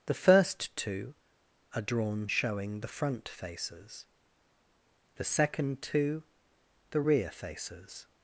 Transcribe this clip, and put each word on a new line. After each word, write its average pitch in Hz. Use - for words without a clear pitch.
The 139
first -
two 104
are 117
drawn 107
showing 104
the 107
front 139
faces, -
the 98
second 139
two 151
the 151
rear 143
faces. -